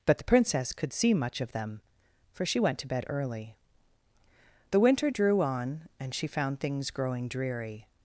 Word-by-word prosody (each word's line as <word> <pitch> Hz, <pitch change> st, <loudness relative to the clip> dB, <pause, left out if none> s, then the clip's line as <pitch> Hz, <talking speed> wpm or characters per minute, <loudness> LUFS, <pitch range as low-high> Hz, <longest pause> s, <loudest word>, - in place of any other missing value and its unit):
But 150 Hz, -, +6 dB
the -, -, -13 dB
princess 205 Hz, -, +4 dB
could 155 Hz, -5 st, -5 dB
see 235 Hz, -, +4 dB
much 130 Hz, -, -1 dB
of 125 Hz, -2 st, -5 dB
them, 110 Hz, -2 st, -7 dB, 0.5 s
for -, -, -4 dB
she -, -, +1 dB
went -, -, +2 dB
to -, -, -6 dB
bed 130 Hz, -2 st, -3 dB
early. 115 Hz, -7 st, -5 dB, 1.2 s
The 195 Hz, -, +6 dB
winter 270 Hz, +5 st, +5 dB
drew 205 Hz, -7 st, +3 dB
on, 135 Hz, +3 st, -3 dB
and 130 Hz, -1 st, -7 dB
she 160 Hz, -, -2 dB
found 140 Hz, -3 st, -3 dB
things 140 Hz, -3 st, -3 dB
growing 125 Hz, -2 st, -4 dB
dreary. 120 Hz, -4 st, -6 dB
135 Hz, 180 wpm, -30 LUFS, 125-160 Hz, 1.2 s, But